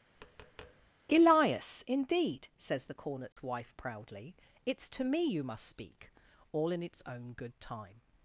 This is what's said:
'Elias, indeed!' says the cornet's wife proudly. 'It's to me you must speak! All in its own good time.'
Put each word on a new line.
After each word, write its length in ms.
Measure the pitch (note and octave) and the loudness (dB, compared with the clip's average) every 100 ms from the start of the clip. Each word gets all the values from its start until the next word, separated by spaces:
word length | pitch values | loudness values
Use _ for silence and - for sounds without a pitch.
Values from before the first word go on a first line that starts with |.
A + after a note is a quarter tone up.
| _ - - - - - - - _ _ - | _ -20 -20 -20 -20 -20 -20 -20 _ _ 4
'Elias, 680 | D#4+ E4 D#4 F3 A#2 - - - | 8 10 8 6 2 0 0 0
indeed!' 580 | C4+ C4 F4 C#4 C3 - _ | -2 2 0 0 -4 -12 _
says 300 | - C#3 - | -2 0 -2
the 80 | |
cornet's 480 | C#3 D3+ C3+ B2+ - | -6 -8 -8 -10 -10
wife 320 | C3 A#2+ A#2+ - | -6 -6 -8 -10
proudly. 600 | B2+ G#2+ G#2 G2+ A#2+ - - _ | -10 -10 -12 -14 -14 -18 -20 _
'It's 240 | - - - | -4 2 2
to 140 | - | 2
me 220 | B3+ D#4 | 0 0
you 180 | E4+ E3+ | 0 0
must 240 | C3 A2 - | -4 -2 -2
speak! 420 | - G#2 _ - _ - - - | -2 -14 _ -20 _ -20 -20 -6
All 180 | D#3 D#3+ | -2 0
in 140 | F3 | -2
its 180 | E3+ - | -2 -4
own 280 | - B2 A#2+ | -4 -12 -12
good 260 | A#2 A#2+ - | -12 -14 -12
time.' 420 | - A2+ G2 A2 _ _ | -12 -10 -12 -20 _ _